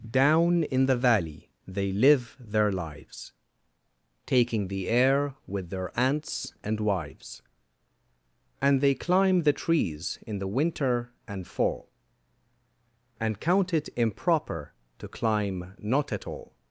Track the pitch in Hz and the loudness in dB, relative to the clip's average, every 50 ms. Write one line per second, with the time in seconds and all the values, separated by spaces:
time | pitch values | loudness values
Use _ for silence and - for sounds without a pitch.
0 | - 113 - 131 135 143 156 165 170 170 175 170 160 - 131 131 135 131 131 120 | -12 -2 0 2 4 4 4 4 4 4 2 2 0 0 2 2 4 2 2 2
1 | 123 123 117 101 85 80 76 80 - _ _ _ _ - 92 98 98 98 95 101 | 4 4 4 4 2 -2 -8 -12 -16 _ _ _ _ -6 -4 -2 -2 0 0 4
2 | 120 143 151 131 120 117 - - 120 107 104 107 107 104 98 92 82 78 73 73 | 6 6 6 4 2 -8 -16 -18 -12 -2 0 2 2 2 0 -2 -4 -6 -8 -12
3 | 73 _ - - - - _ _ _ _ _ _ _ _ _ _ _ _ _ _ | -16 _ -16 -16 -16 -16 _ _ _ _ _ _ _ _ _ _ _ _ _ _
4 | _ _ _ _ _ - 135 127 120 120 117 107 101 90 98 95 92 90 110 123 | _ _ _ _ _ 0 2 2 2 2 0 -2 -2 -2 -4 -4 -2 0 2 2
5 | 127 135 139 143 143 143 131 _ _ - 98 98 90 85 95 92 92 - - 120 | 2 2 2 0 0 -4 -6 _ _ -6 -6 -4 -4 -4 -4 -4 -4 -4 -2 0
6 | 127 131 143 151 - - - - - - - _ - 104 110 107 107 104 98 90 | 0 2 0 -2 -4 -8 -10 -10 -10 -12 -14 _ -4 -2 -2 0 0 0 0 0
7 | 76 73 - _ - - - - _ _ _ _ _ _ _ _ _ _ _ _ | -2 -6 -12 _ -16 -18 -18 -18 _ _ _ _ _ _ _ _ _ _ _ _
8 | _ _ _ _ _ _ _ _ _ _ _ _ 143 139 139 131 139 139 139 - | _ _ _ _ _ _ _ _ _ _ _ _ 2 2 2 4 4 2 2 0
9 | - - 180 190 196 190 185 180 147 147 143 - - - 170 160 113 87 76 78 | 0 0 2 2 4 4 2 4 2 2 0 0 0 0 2 2 2 0 -4 -6
10 | 85 - - - - - 104 98 95 95 104 127 156 170 160 - 143 131 123 120 | -8 -10 -10 -10 -8 -6 -4 -4 -4 -2 0 0 0 0 0 -2 0 0 0 -2
11 | 120 120 _ _ _ - 101 95 90 - - - 117 95 73 60 - _ _ _ | -2 -8 _ _ _ -8 -6 -6 -6 -8 -2 0 0 0 0 -2 -12 _ _ _
12 | _ _ _ _ _ _ _ _ _ _ _ _ _ _ _ _ _ _ _ _ | _ _ _ _ _ _ _ _ _ _ _ _ _ _ _ _ _ _ _ _
13 | _ _ _ _ 113 110 107 - - 160 180 202 185 185 170 156 - - _ - | _ _ _ _ -2 -2 -2 -2 0 0 2 2 2 0 -2 -2 -2 -4 _ 0
14 | 117 113 - - - 175 170 151 - - 92 80 71 - _ _ _ _ _ _ | 0 0 -2 -2 0 0 0 0 0 -4 -6 -6 -8 -10 _ _ _ _ _ _
15 | - 104 - - 120 110 110 104 104 101 95 90 90 92 95 - 98 104 120 143 | -12 -12 -6 -2 0 2 2 2 0 0 -2 -4 -6 -8 -12 -8 -4 -2 0 0
16 | 143 - 113 95 - 87 78 69 53 - _ _ _ _ | 0 -2 -6 -6 -4 -6 -8 -8 -10 -14 _ _ _ _